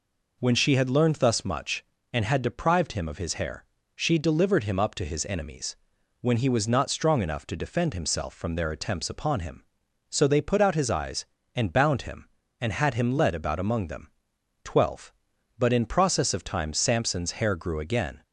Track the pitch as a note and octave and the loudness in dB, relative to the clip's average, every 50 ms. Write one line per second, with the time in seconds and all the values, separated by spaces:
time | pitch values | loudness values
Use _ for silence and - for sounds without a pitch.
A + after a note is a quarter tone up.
0 | _ _ _ _ _ _ _ _ B2 B2 B2 - - D3 C#3 C3 C3 C3 B2+ D3 | _ _ _ _ _ _ _ _ 2 2 4 4 4 4 4 2 2 2 4 4
1 | D#3+ D#3+ D3 - - A#2 A2 - - F#2+ E2 C2+ - - - - _ _ _ _ | 4 4 4 4 2 2 2 0 -2 -4 -6 -4 -4 -6 -8 -8 _ _ _ _
2 | _ _ - A#2+ G#2 G2+ C#3+ C3+ A#2+ A#2+ - - - E3 E3+ F3+ F3+ - - G2+ | _ _ -2 -2 0 2 0 0 0 -2 -6 -2 0 2 2 2 2 0 -4 -6
3 | E2+ D#2 D2 - F#2 D#2+ - - F2+ C2 B1+ - _ _ _ _ _ _ _ - | -6 -6 -6 -6 -6 -6 -4 -4 -6 -6 -6 -12 _ _ _ _ _ _ _ -6
4 | - - E3 E3 D3 E3 D#3 D#3 F#3 F#3+ G#3 D#3+ G#2+ G#2 F#2+ F#2 G#2 A2 - - | -2 0 0 2 2 0 2 2 2 2 2 0 0 0 0 0 0 0 -2 -6
5 | F#2+ D2 D#2+ D#2 - - G2+ E2+ D2 C#2 C2 C2+ - - - _ _ _ _ _ | -6 -4 -4 -6 -4 -4 -4 -6 -6 -8 -10 -10 -10 -10 -10 _ _ _ _ _
6 | _ _ _ _ - B2 A#2+ A2+ B2+ C3+ B2 A2+ G2 A2+ A#2+ C3 C3+ - - - | _ _ _ _ 0 0 0 2 2 2 2 2 2 2 2 2 2 0 -2 0
7 | - D#3 D#3 B2+ F#2+ D#2+ D2+ D2+ - - G2+ D#2+ E2 - - E3+ F3 D#3+ F2 F2 | 2 2 2 2 0 -2 -4 -6 -6 -8 -8 -8 -8 -4 -2 -2 -2 -2 -4 -4
8 | D#2+ - - D#2 C#2 C#2 - - - F2 E2 E2+ E2 D#2 D#2+ - - - G2+ E2 | -4 -4 -4 -4 -4 -8 -10 -8 -6 -4 -2 -2 -2 -2 -4 -4 -4 -6 -4 -4
9 | - - - - - D3+ D3 G#2+ E2+ D2 B1+ - _ _ _ _ _ _ _ _ | -6 -8 -8 -4 -4 -2 -2 -2 -4 -8 -10 -14 _ _ _ _ _ _ _ _
10 | _ _ - - D3+ C#3 C#3+ D3 D3 - G3 G3+ G#3 G3 D#3 D#3+ C#3 A2+ F#2+ D#2+ | _ _ 2 2 4 6 4 2 2 2 2 4 4 4 4 2 0 0 0 -2
11 | C#2+ C2+ C#2 - - _ _ _ _ _ _ B2+ A2+ F2+ D#2 B2+ C#3 D#3 C#3+ G#2+ | -2 -4 -6 -8 -10 _ _ _ _ _ _ -2 -2 2 2 2 4 4 2 0
12 | - - C2 - - _ _ _ _ _ _ _ B2+ A2 F#2 - D3 D3 A#2 A#2 | -4 -8 -12 -12 -16 _ _ _ _ _ _ _ -4 -4 0 0 0 0 2 2
13 | B2 A#2+ B2+ C#3+ D#3 G#2+ E2+ D#2+ D2+ D2+ D2+ F2 F2+ G#2 A#2 A#2 F#2+ D2+ C#2+ - | 0 2 2 4 2 2 2 0 -2 -2 -2 0 0 0 0 0 -2 -4 -8 -12
14 | - _ _ _ _ _ _ _ _ _ _ _ _ - - D3+ G#2+ C2+ C2 - | -12 _ _ _ _ _ _ _ _ _ _ _ _ 2 4 4 4 4 0 -10
15 | - - _ _ _ _ _ _ _ _ _ - B2 A#2+ B2 A#2+ A#2 - - F3 | -16 -20 _ _ _ _ _ _ _ _ _ 0 2 2 4 2 2 2 2 2
16 | F#3+ F3+ - - C3+ - - F#2+ - - - F#2 D#2 D#2 D2+ - - - A#2 A#2 | 2 4 2 0 0 0 -2 -4 -6 -4 -4 -4 -4 -2 -2 0 0 2 0 0
17 | - - - F#2 F2 E2+ - - A#2+ G#2+ G2 E2 - F2+ D#2+ D#2 D#2 D#2+ A2+ A#2+ | 0 -2 -4 -4 -4 -6 -4 -2 0 0 0 -2 -2 -4 -4 -4 -4 -2 -2 -2
18 | F#2+ C#2+ B1+ - _ _ | -2 -4 -8 -12 _ _